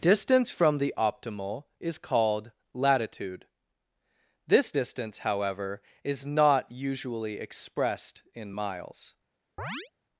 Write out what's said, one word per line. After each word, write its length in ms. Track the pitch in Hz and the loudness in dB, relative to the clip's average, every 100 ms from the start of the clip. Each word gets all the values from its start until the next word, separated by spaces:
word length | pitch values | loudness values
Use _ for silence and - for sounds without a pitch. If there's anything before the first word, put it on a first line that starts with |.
Distance 480 | 165 214 - 262 247 | 6 4 6 4 4
from 300 | - 165 147 | 4 2 4
the 160 | 139 - | -2 2
optimal 680 | 110 - 113 104 98 117 - _ | 0 0 -10 -6 -6 -6 -10 _
is 200 | 165 160 | -4 -4
called 540 | - 127 110 107 113 _ _ | 0 2 2 0 -6 _ _
Latitude. 720 | 127 139 135 113 - 98 92 _ _ _ _ _ _ _ _ _ _ - | -2 2 2 0 -6 -8 -8 _ _ _ _ _ _ _ _ _ _ 4
This 240 | 220 - | 4 4
distance, 560 | 143 123 - 110 - | 0 0 -4 -8 -4
however, 560 | 110 101 101 95 98 101 _ _ | -2 0 0 -2 -6 -8 _ _
is 220 | 139 139 139 | -4 -4 -2
not 440 | 147 151 139 - | 4 6 6 0
usually 680 | 123 135 135 131 113 110 104 | -8 -4 -4 -4 -4 -4 -6
expressed 840 | 110 - - - 123 101 - - _ | -4 -2 -2 0 0 0 -6 -8 _
in 180 | 120 104 | -12 -8
miles. 640 | 98 104 92 - - - _ _ _ _ - 143 247 494 _ _ | -4 -4 -6 -10 -14 -16 _ _ _ _ -12 -10 -10 -14 _ _